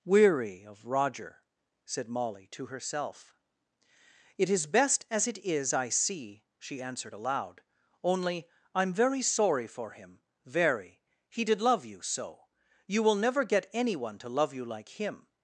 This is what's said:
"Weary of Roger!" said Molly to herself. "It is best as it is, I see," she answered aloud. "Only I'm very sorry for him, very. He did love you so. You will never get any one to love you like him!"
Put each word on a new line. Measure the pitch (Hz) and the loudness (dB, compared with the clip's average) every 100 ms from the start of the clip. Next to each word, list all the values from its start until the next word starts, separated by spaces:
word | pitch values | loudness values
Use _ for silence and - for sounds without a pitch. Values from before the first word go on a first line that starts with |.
"Weary | 175 202 208 147 110 92 | 6 8 8 6 -2 -8
of | 104 104 | -18 -16
Roger!" | 110 135 139 113 90 - _ _ _ _ | -2 2 2 -2 -12 -14 _ _ _ _
said | - - 113 | -10 -8 -4
Molly | 120 120 98 95 | -4 -4 -6 -16
to | - | -14
herself. | 123 127 - 147 127 - - _ _ _ _ _ _ _ _ _ _ - | -12 -10 -6 -6 -6 -10 -20 _ _ _ _ _ _ _ _ _ _ -4
"It | 180 | 0
is | 190 | 0
best | 151 202 269 - - | 2 2 2 0 -2
as | 220 240 | -2 -2
it | 220 | -4
is, | 196 151 135 | -2 -2 0
I | 143 123 | -2 -2
see," | - - 185 110 104 _ _ | -2 -2 -4 -10 -16 _ _
she | - 139 | -12 -10
answered | 127 123 117 | -8 -10 -10
aloud. | 104 120 135 95 - _ _ _ _ | -8 -4 -4 -4 -14 _ _ _ _
"Only | 175 185 180 175 165 _ _ | 0 0 0 -4 -10 _ _
I'm | 185 190 | 0 0
very | 180 247 269 | 2 2 2
sorry | 240 - 208 139 113 | 0 2 4 2 -2
for | - 110 | -8 -10
him, | - 92 90 _ _ 127 | -10 -20 -20 _ _ -6
very. | 147 165 120 87 _ _ _ _ | 2 2 2 -6 _ _ _ _
He | - | -2
did | 220 202 | 2 4
love | 233 226 | 4 2
you | 120 95 | -2 -12
so. | - - 98 78 _ _ _ _ - | -6 -6 -6 -12 _ _ _ _ -2
You | 208 | 2
will | 220 208 | 4 4
never | 226 262 | 2 0
get | 233 202 - | 2 0 0
any | 226 247 165 | -2 -2 -2
one | 113 104 | -4 -8
to | 123 | -4
love | 127 151 | 0 0
you | 135 | 0
like | 120 110 107 | -8 -10 -12
him!" | - 104 69 _ _ | -8 -8 -8 _ _